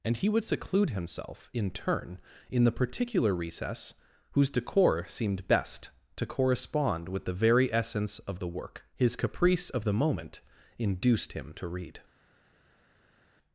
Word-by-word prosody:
And 115 +1 0
he 200 - +1
would 225 +1 +2
seclude 200 -4 +2
himself 90 -5 -4
in 105 -6 -2
turn 90 +1 -4 0.3
in 125 -1 +3
the 120 - +6
particular 125 - +1
recess 85 -1 -3 0.4
whose 140 -1 +5
decor 140 +9 +2
seemed 100 -4 -2
best - - +1 0.2
to - - -3
correspond 130 - +1
with 95 +1 -5
the 90 - -2
very 115 +6 +4
essence 115 -2 0
of 100 -2 -8
the 90 - -5
work 85 +1 -9
his 125 -1 +4
caprice 180 +6 +2
of 120 -4 -4
the 105 -2 0
moment 145 +7 -1 0.4
induced 110 +1 +1
him 75 - -9
to 90 - -8
read. 90 0 -9
115 Hz, 145 wpm, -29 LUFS, 95-135 Hz, 0.4 s, the